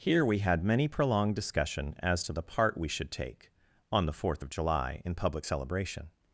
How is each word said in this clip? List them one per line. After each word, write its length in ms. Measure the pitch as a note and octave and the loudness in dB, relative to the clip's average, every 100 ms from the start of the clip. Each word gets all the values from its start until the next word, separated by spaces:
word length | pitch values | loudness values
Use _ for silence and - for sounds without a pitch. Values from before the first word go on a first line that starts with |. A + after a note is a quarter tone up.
Here 240 | - E3 | 4 4
we 140 | C3 G#2 | 4 4
had 240 | G2 E2+ | 4 2
many 240 | F#2+ A#2 D3+ | 4 2 2
prolonged 480 | - C#3 G#2+ G#2 | 2 2 4 2
discussion 580 | G#2 - - C#2+ - C#2+ - | 0 -2 -2 0 -2 -4 -2
as 240 | F2+ F2 | 0 0
to 100 | - | 0
the 100 | D#2+ | -6
part 360 | - - A2 - | -4 0 0 0
we 100 | D#2+ | -4
should 240 | - - | -4 -6
take, 400 | - B1+ - - _ _ _ _ | -6 -8 -8 -20 _ _ _ _
on 140 | G#2+ | 2
the 80 | D#2+ | 2
Fourth 320 | - F#2+ D2+ | 0 -2 -2
of 80 | C#2 | -6
July, 500 | - D#2+ D#2 B1+ C#2+ F2 | -2 0 0 -2 -6 -6
in 80 | |
public 320 | F2 F2 D2+ | -2 -2 -2
celebration. 640 | - D2+ C2 F#2 F#2+ - D#2+ _ _ | -4 -4 -2 -4 -4 -8 -14 _ _